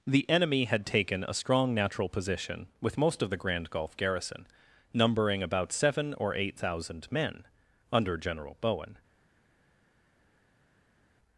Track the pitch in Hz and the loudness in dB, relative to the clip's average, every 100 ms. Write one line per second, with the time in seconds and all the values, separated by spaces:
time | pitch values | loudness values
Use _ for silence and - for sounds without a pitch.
0 | - 139 135 165 170 135 120 110 104 110 | 4 2 4 2 4 2 2 0 2 2
1 | 98 92 95 - - 131 131 113 101 - | 2 -2 -2 -4 2 4 4 2 0 0
2 | 95 - 92 87 - 85 - _ 113 - | -2 -2 -2 -4 -4 -8 -10 _ -2 2
3 | 160 - 104 95 98 87 82 85 78 - | 0 2 -2 -2 -2 -2 -2 -4 -6 -2
4 | 95 92 - - - - _ _ _ 120 | 0 0 -4 -12 -16 -20 _ _ _ 4
5 | 113 113 107 98 90 95 90 - 147 143 | 4 4 2 2 0 0 0 2 2 2
6 | 147 - 101 - 98 - 92 85 80 82 | -4 -2 -2 0 -4 -2 -4 -4 -6 -10
7 | - 139 139 - - _ _ _ _ 117 | -6 -4 -4 -6 -20 _ _ _ _ 0
8 | 95 82 90 80 73 69 113 90 80 85 | 0 -2 -4 -6 -10 -4 -2 -2 -8 -16
9 | _ _ _ _ _ _ _ _ _ _ | _ _ _ _ _ _ _ _ _ _
10 | _ _ _ _ _ _ _ _ _ _ | _ _ _ _ _ _ _ _ _ _
11 | _ _ _ | _ _ _